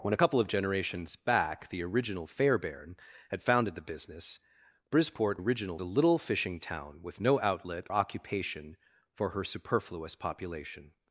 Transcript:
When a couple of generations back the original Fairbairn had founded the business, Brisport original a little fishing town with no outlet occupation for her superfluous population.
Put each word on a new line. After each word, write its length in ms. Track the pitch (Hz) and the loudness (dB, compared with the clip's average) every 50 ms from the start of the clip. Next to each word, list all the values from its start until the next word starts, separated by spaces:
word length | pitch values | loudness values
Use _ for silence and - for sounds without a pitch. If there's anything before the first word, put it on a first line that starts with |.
When 140 | - 104 107 | 2 0 4
a 80 | - | 4
couple 180 | 170 165 - 123 | 4 6 6 4
of 80 | 107 | 4
generations 680 | - - 101 98 95 98 98 90 - - 90 85 85 - | 4 2 0 2 2 0 0 0 -2 -4 -6 -8 -8 -10
back 500 | _ _ - 120 104 82 80 78 - - | _ _ 2 4 4 4 2 -2 -8 -10
the 160 | - - 87 87 | -8 -6 -4 -4
original 420 | 90 95 123 123 110 98 90 80 | 0 0 0 0 0 -6 -6 -8
Fairbairn 720 | - - - 139 139 127 101 82 82 71 60 60 80 92 - - - - - - _ | -10 -2 2 2 4 4 2 0 -4 -8 -8 -14 -16 -16 -18 -20 -20 -20 -20 -8 _
had 120 | - 92 - | -8 -2 2
founded 320 | - 123 123 117 101 82 | 4 4 4 4 2 -4
the 60 | 80 | -8
business, 580 | 78 - 82 73 - - 78 85 - - - - _ _ _ _ _ _ _ _ _ _ | -10 -8 -8 -8 -8 -12 -10 -10 -8 -8 -10 -12 _ _ _ _ _ _ _ _ _ _
Brisport 520 | - 156 160 - - - 113 101 98 | 2 2 2 2 2 2 2 2 2
original 420 | 90 90 110 127 113 104 92 85 80 | 0 0 0 0 0 -2 -6 -4 -4
a 40 | 92 | -6
little 320 | 90 95 127 156 170 170 | 0 2 4 6 6 4
fishing 440 | 160 - - 107 - - 98 87 85 | 4 2 -2 -2 0 0 -2 -4 -6
town 420 | - - 87 78 71 73 73 78 87 | -6 -6 -6 -6 -6 -10 -14 -12 -12
with 160 | 87 - - | -12 -6 0
no 220 | 98 123 139 120 | 4 4 4 4
outlet 460 | - 101 95 87 - 87 85 87 - - | 4 2 0 0 -4 -8 -8 -8 -6 0
occupation 880 | 98 104 98 - - 101 - - 104 98 90 - - 78 76 76 82 _ _ _ _ _ _ _ _ | 2 2 2 0 -2 -10 -6 -4 -4 -4 -2 -4 -8 -10 -12 -14 -16 _ _ _ _ _ _ _ _
for 180 | - 107 92 | -2 -2 -2
her 120 | 95 98 95 | 0 -2 -4
superfluous 720 | - - 87 _ - 120 110 - - 87 82 80 80 - | -4 -6 -8 _ 0 0 0 0 -2 -8 -8 -8 -8 -10
population. 760 | _ - 87 78 - 95 87 85 78 71 - - 73 71 73 _ _ _ _ | _ -4 -4 -4 -4 -8 -8 -8 -8 -8 -10 -14 -14 -18 -20 _ _ _ _